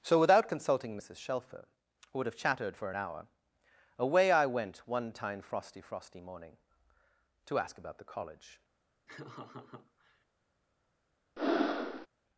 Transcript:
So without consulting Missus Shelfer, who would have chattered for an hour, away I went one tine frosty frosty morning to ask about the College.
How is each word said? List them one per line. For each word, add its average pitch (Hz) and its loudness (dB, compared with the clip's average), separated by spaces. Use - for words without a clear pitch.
So 170 6
without 190 8
consulting 131 0
Missus - -12
Shelfer, - -6
who 131 -2
would 123 0
have 110 -4
chattered 120 0
for 98 -6
an 95 -4
hour, 92 -6
away 175 4
I 156 6
went 117 -4
one 117 -4
tine 101 -6
frosty - -8
frosty - -12
morning 87 -16
to 139 -2
ask 87 -6
about 82 -14
the 104 -18
College. - -12